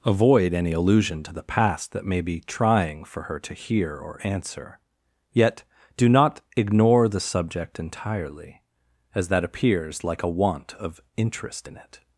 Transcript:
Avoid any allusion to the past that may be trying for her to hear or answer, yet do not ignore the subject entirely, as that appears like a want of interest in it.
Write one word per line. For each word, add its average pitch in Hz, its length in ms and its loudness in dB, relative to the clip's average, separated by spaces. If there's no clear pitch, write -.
Avoid 104 500 4
any 87 180 0
allusion 87 520 2
to 80 100 -16
the 80 100 -12
past - 480 -2
that 92 140 -8
may 92 160 -2
be 85 180 -6
trying 90 640 0
for - 200 -14
her 76 160 -8
to - 140 -14
hear 87 420 -4
or - 280 -14
answer, - 560 -8
yet 117 320 2
do 120 140 4
not 139 320 4
ignore 113 500 4
the 98 120 -2
subject 85 600 -6
entirely, 82 840 -10
as 95 140 -2
that 90 160 2
appears 85 600 -2
like 85 200 -4
a 87 60 -2
want 87 460 -2
of - 260 -10
interest - 520 -6
in - 80 -16
it. - 240 -20